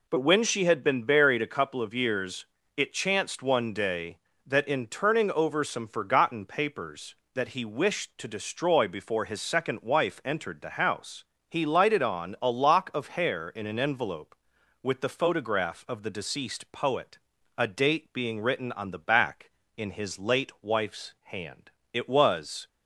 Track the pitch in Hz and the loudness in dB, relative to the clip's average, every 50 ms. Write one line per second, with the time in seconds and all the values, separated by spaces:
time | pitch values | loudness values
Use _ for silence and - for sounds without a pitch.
0 | _ _ - 127 131 156 180 214 233 214 - 202 180 175 170 143 123 151 135 123 | _ _ -2 2 6 6 6 6 6 2 0 2 4 4 4 4 4 0 0 2
1 | 110 113 143 151 147 139 123 113 113 - - 139 139 - - 131 113 101 113 123 | 2 4 6 8 8 6 6 2 -2 -2 0 -2 -2 0 0 -4 -4 -4 -2 -2
2 | 127 117 107 98 95 92 87 - - _ _ _ _ _ _ - 135 - - - | 0 0 0 0 -2 -4 -8 -12 -14 _ _ _ _ _ _ -4 -4 -2 -2 -4
3 | - 190 196 196 160 - - - 131 131 131 120 120 113 101 104 104 95 90 87 | -2 0 0 0 0 -2 -8 -4 0 2 2 2 2 -2 -2 -2 -2 -2 -2 -4
4 | 85 85 85 _ _ _ _ _ _ - 135 143 143 - 143 135 120 - - - | -6 -8 -12 _ _ _ _ _ _ 0 0 0 2 2 -4 -4 -4 -8 -6 0
5 | 196 208 226 226 214 196 - 151 160 156 139 151 143 - - 120 113 101 - 117 | 0 2 4 4 2 2 2 0 0 0 0 -2 -4 -2 -6 -8 -8 -6 -6 -8
6 | 98 101 127 139 135 123 123 110 95 - - - 151 147 _ - 87 80 76 - | -2 4 4 4 4 4 0 -8 -10 -8 -4 -4 -4 -4 _ -8 -10 -10 -12 -14
7 | - - - _ _ _ _ 127 123 107 104 131 117 107 104 123 180 208 196 - | -16 -16 -18 _ _ _ _ -6 -6 -4 -6 -8 -8 -8 -2 0 0 0 0 -2
8 | - - _ - - 117 110 101 - - - - 160 175 170 147 113 95 85 98 | -8 -12 _ -14 -12 -10 -10 -8 -10 -10 -8 -2 2 4 4 4 4 2 -2 -10
9 | - - 113 110 101 - 110 - - - - 165 - - 127 101 - 113 139 156 | -6 -2 -2 -2 -2 -2 -6 -8 -4 -2 -2 -2 -2 -2 -6 -6 -4 0 0 2
10 | 139 95 - - _ 127 151 156 - 101 82 73 - 78 - - 175 175 107 - | 2 0 -4 -6 _ -6 -6 -6 -6 -10 -12 -10 -12 -12 -4 -2 -2 -2 -2 -4
11 | - - - - _ _ _ _ _ _ - 165 160 147 151 170 190 220 214 190 | -8 -16 -18 -18 _ _ _ _ _ _ -4 -4 -2 2 4 4 4 4 4 2
12 | 131 113 92 87 85 90 107 - 123 127 120 123 135 147 165 185 180 - - 151 | 2 0 0 -4 -6 -8 -8 -2 0 0 2 4 4 6 6 6 2 0 -6 -6
13 | 131 - - 175 180 147 101 82 80 90 - 110 104 107 107 117 135 147 139 123 | -6 -4 -4 -2 -2 0 -2 -2 -6 -8 -8 -6 -6 -4 -2 -2 -2 -2 -2 -2
14 | 127 98 85 78 78 _ _ _ _ _ _ _ _ _ _ _ - 127 131 - | -4 -4 -4 -8 -10 _ _ _ _ _ _ _ _ _ _ _ -2 -2 -2 0
15 | - 127 - - 170 170 170 165 123 110 104 98 90 85 82 - - - 127 110 | -2 -4 -2 0 0 2 2 0 -2 0 0 0 0 0 -4 -10 -10 -10 -10 -6
16 | 101 110 95 107 98 - - 147 131 113 - - - _ - - - 139 120 90 | -6 -6 -6 -6 -6 -6 -6 -6 -6 -8 -8 -12 -12 _ -8 -2 0 0 0 -2
17 | - _ - _ _ _ _ _ _ _ _ - 120 110 92 - 139 147 160 160 | -6 _ -20 _ _ _ _ _ _ _ _ -2 -2 -2 2 2 2 2 2 0
18 | _ _ _ 127 123 117 113 107 104 123 135 - 127 123 - 101 101 98 87 85 | _ _ _ -4 -4 -2 -4 0 0 0 0 0 -4 -8 -6 -6 -6 -6 -8 -8
19 | 80 - 113 117 104 71 - _ - _ _ _ _ _ _ - 110 101 87 107 | _ 4 4 4 4 4 -2 _ -20 _ _ _ _ _ _ -8 -8 -8 -6 -6
20 | 104 95 - - 95 107 127 131 135 - - _ - 104 110 110 110 98 - - | -8 -8 -8 -6 0 0 0 0 0 -4 -14 _ -4 -2 0 0 0 -4 -8 -14
21 | - - _ _ _ - - 98 85 71 65 - _ - _ _ _ _ - 120 | -16 -16 _ _ _ -12 -10 -10 -10 -10 -14 -18 _ -20 _ _ _ _ -6 -6
22 | - - 127 143 143 113 92 82 73 - - - - _ _ _ _ | -4 2 4 6 6 6 4 0 -4 -10 -12 -12 -12 _ _ _ _